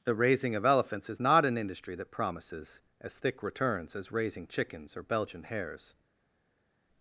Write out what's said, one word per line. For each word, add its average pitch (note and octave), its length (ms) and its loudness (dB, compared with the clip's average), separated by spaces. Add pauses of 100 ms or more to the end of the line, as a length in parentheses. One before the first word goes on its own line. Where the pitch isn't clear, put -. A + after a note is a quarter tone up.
The A#2+ 100 2
raising B2 420 4
of G#2 100 -2
elephants B2 440 2
is A2 120 -6
not D3 260 6
an A#2+ 120 2
industry F#2 400 -4
that F#2 140 -8
promises E2+ 720 -6 (200)
as - 180 -10
thick - 260 -4
returns G#2 540 -2
as G2 160 -8
raising A2 340 -2
chickens - 500 -6
or - 60 -10
Belgian G2+ 420 -2
hares. E2+ 520 -8 (1040)